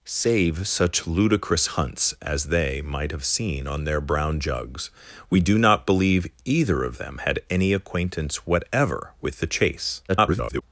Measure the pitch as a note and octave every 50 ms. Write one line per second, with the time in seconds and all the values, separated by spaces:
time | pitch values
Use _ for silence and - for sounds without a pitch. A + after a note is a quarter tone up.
0 | _ - - - - A#2+ A#2 G#2+ F2+ E2 D#2 D#2+ F#2+ - - - F2+ F2 - -
1 | - F2 E2 F2+ G#2 G#2+ G#2 G2+ - - F2 D#2 - - - - E2 B1+ - -
2 | - - - _ - - D2 C#2+ D2 D2 E2 E2+ D2+ C#2 C2+ C#2 C#2 D2 C#2+ C#2
3 | D2+ C#2+ E2 D2 C#2 - - - A#2 G2+ D2 C#2 C2+ C#2 C#2+ D2+ D2+ D2+ D2+ D2
4 | D2 C#2+ D2 D2+ D2+ D#2 D#2 D#2 C#2 D2 C2 B1 A#1 A#1+ C2 - - - _ -
5 | - - - - - - F#2 F#2+ E2+ F#2+ G#2 A2 A2+ G#2+ G#2+ G2+ - - F#2+ F#2+
6 | F#2+ F#2+ F#2 F#2 F2 E2 _ _ _ B2+ C#3 E3 D#3 G#2 D#2+ C2 B1+ B1 A#1 -
7 | A#1+ C2+ - B1 - - - - - _ F2+ F#2 F#2+ F#2+ G2 F#2+ - - - F2
8 | F2+ F2 - E2 D#2 C#2+ - - - E2 F2 E2+ - _ - C3 C#3+ F#2+ C2 -
9 | - - - _ - - - - - - - - A#2 - - - - - - -
10 | _ - F#2+ G#2 G#2+ - - - A#1 A1+ - - - _